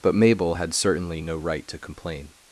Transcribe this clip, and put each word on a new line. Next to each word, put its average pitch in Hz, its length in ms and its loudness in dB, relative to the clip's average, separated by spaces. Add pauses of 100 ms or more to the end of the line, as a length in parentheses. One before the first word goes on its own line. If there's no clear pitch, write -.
But 90 140 4
Mabel 98 400 4
had 80 200 -4
certainly 85 460 0
no 80 180 -6
right 78 300 -6
to 82 120 -14
complain. 73 540 -12 (200)